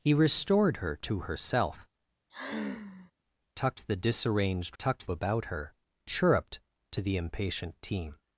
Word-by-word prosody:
He 150 0 +5
restored 175 +5 +6
her 75 -5 -4
to - - -1
herself, - - -1 1.7
tucked 130 -2 -2
the 105 - 0
disarranged 95 -4 +1
tucked 130 -4 -2
about 105 +5 -2
her, 75 0 -7 0.3
chirruped - - +3 0.3
to - - -1
the 100 -1 -1
impatient 90 -1 -4
team. 80 -7 -5
100 Hz, 115 wpm, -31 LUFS, 90-125 Hz, 1.7 s, restored